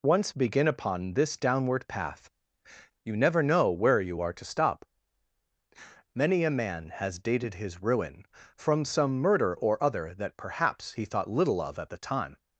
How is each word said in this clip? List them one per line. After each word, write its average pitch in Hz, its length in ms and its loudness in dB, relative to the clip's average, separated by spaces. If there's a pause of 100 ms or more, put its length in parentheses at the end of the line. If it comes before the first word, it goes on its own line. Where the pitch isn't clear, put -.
Once 180 280 4
begin 131 360 2
upon 92 460 -2
this 147 240 0
downward 127 500 0
path, - 440 -8 (720)
you 110 100 -4
never 156 280 4
know 143 260 4
where 104 320 4
you 87 180 -4
are 87 140 -2
to - 140 -14
stop. - 400 -2 (1300)
Many 170 300 2
a 156 60 2
man 95 380 -2
has 92 300 -6
dated 113 360 -2
his 87 280 -10
ruin 92 420 -2 (320)
from 151 280 0
some 139 340 0
murder 135 380 2
or 107 260 0
other 92 320 -2
that 98 220 -8
perhaps - 560 -4
he 110 140 -6
thought 95 240 -2
little 117 320 2
of 71 160 -6
at 82 100 -8
the 87 100 -12
time." 90 380 -6 (240)